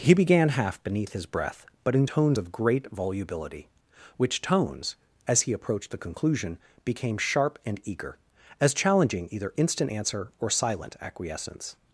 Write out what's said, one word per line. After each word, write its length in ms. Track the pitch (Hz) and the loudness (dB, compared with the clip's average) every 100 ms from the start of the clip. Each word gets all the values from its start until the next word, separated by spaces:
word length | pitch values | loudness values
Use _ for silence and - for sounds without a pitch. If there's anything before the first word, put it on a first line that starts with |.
He 120 | 135 | 8
began 420 | 180 170 175 160 135 | 6 8 6 6 2
half 240 | 98 - | -2 -4
beneath 320 | - 104 101 | -4 -4 -4
his 140 | 101 85 | -8 -6
breath, 400 | 85 73 - - _ | -4 -4 -8 -20 _
but 120 | - | 0
in 120 | 131 135 | 2 2
tones 340 | - 151 123 | 2 2 2
of 140 | 87 | -2
great 340 | - 113 131 - | 0 2 2 -2
volubility, 800 | 98 92 98 87 85 73 76 - _ _ _ - - | -6 -4 -4 -4 -6 -6 -10 -16 _ _ _ -20 -2
which 260 | 127 - | -2 -2
tones, 520 | - 190 131 67 - - _ _ - | 0 0 0 -4 -12 -12 _ _ 0
as 140 | 120 | 0
he 120 | - | 0
approached 360 | 101 - 107 - | -4 -2 -4 -4
the 80 | - | -10
conclusion, 640 | - 82 156 139 90 82 _ _ | -10 -2 0 0 -4 -8 _ _
became 320 | - 117 123 107 | -6 -4 -4 -2
sharp 400 | - 143 143 - | -2 0 0 -2
and 160 | - 104 | -8 -6
eager, 360 | - 92 69 - _ _ - - | -8 -8 -10 -14 _ _ -20 2
as 140 | 143 | 2
challenging 520 | - 196 196 143 95 87 | 4 4 4 4 0 -4
either 240 | 107 98 - | -6 -4 0
instant 320 | 160 - 139 | 0 2 -2
answer 460 | 107 104 104 - _ | -2 -4 -6 -8 _
or 100 | 113 | -2
silent 460 | - 120 98 73 - | 0 0 -2 -8 -12
acquiescence. 760 | - - 85 76 - - - - _ | -14 -10 -10 -8 -10 -12 -16 -16 _